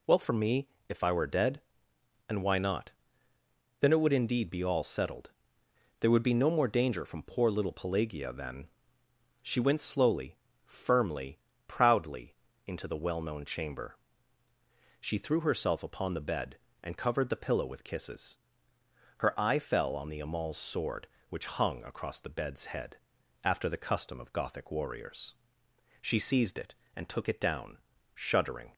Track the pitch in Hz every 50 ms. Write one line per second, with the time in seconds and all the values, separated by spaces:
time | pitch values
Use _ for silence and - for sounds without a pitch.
0 | _ - 165 185 - - 123 110 107 110 123 135 139 _ _ _ _ - 98 -
1 | - 90 90 87 78 73 - 90 104 131 139 147 _ _ _ _ _ _ _ _
2 | _ _ _ _ _ - 110 101 92 98 95 92 95 98 92 69 - - _ _
3 | _ _ _ _ _ _ _ _ _ _ _ _ _ _ _ _ - 143 156 160
4 | 156 156 139 127 120 113 120 120 110 85 87 87 87 90 90 82 73 - - -
5 | 95 - 65 - - - _ _ _ _ _ _ _ _ _ _ _ _ _ _
6 | - 113 117 117 117 123 120 120 127 156 170 160 139 110 - 120 127 127 98 90
7 | 71 - - 78 - - - 127 120 113 104 107 101 90 - - - 92 92 101
8 | 117 110 98 76 67 64 64 65 67 65 65 67 69 - _ _ _ _ _ _
9 | _ _ _ _ _ _ _ _ _ - - 127 120 139 147 151 - - - 139
10 | 131 120 95 71 65 65 - _ _ _ _ _ _ _ - - - - 123 127
11 | 113 90 76 69 67 67 - _ _ _ _ _ _ - - - 123 120 117 104
12 | 80 76 69 64 58 - _ _ _ _ _ _ _ - 90 85 - 82 80 78
13 | 80 87 85 82 82 80 76 73 71 - - - 80 76 69 64 57 55 - _
14 | _ _ _ _ _ _ _ _ _ _ _ _ _ _ _ _ _ _ _ _
15 | - - 110 98 - - 156 165 156 160 123 - - 95 85 - - 78 - -
16 | 95 92 90 80 76 80 82 73 64 65 - - _ _ _ _ - 85 85 -
17 | - 123 120 139 131 123 - - - - 123 98 73 64 65 - - - - 78
18 | - - 62 - - - - _ _ _ _ _ _ _ _ _ _ _ _ _
19 | _ - _ _ - 104 - - 104 110 131 151 - - 120 95 76 67 69 71
20 | 71 76 78 76 73 78 82 85 82 80 76 - - - - 92 80 73 58 52
21 | - _ _ _ _ _ - 80 - - - - 120 92 69 60 53 60 - -
22 | - 73 - - - - 80 - 78 73 69 - - - - 73 60 - - -
23 | _ _ _ _ _ _ _ _ - 95 90 - - 85 82 - - - 110 95
24 | - - 69 64 64 - - - 71 64 - - - - 80 78 73 65 60 58
25 | 53 - - - - - - _ _ _ _ _ _ _ _ _ _ _ _ _
26 | - - - 107 - - 135 131 120 98 - - - - - _ _ _ _ 98
27 | 90 - - - - - - - - 90 78 65 57 50 - - _ _ _ _
28 | _ _ _ - - - 123 98 80 71 62 58 58 - -